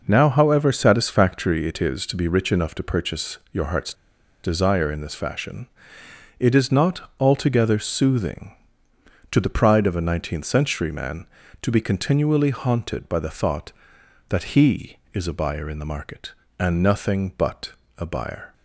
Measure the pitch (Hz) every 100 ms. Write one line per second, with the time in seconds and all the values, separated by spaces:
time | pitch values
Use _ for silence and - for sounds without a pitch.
0 | - 110 147 127 151 147 143 - 120 110
1 | - - 92 - 92 80 78 - 82 65
2 | - 90 85 90 - 95 80 - - 90
3 | - 82 - - _ - 76 80 - -
4 | _ _ _ _ - 82 95 98 76 73
5 | 76 - 67 - - - 123 _ - -
6 | - - - _ 123 135 123 135 170 180
7 | - _ 135 139 143 123 113 107 - -
8 | 135 127 92 50 - _ _ _ _ _
9 | _ _ _ 120 95 - 110 107 98 85
10 | 82 85 - 80 - 127 143 - 80 73
11 | 65 80 - _ - - - 113 - 95
12 | - 143 151 151 143 127 127 117 - 64
13 | - 85 78 - 95 73 - _ _ -
14 | _ _ _ 92 - 143 147 - - -
15 | _ 101 87 78 73 73 76 76 76 73
16 | - - - - _ - 90 85 95 98
17 | - 98 95 - 71 - - _ _ -
18 | 82 65 55 50 - _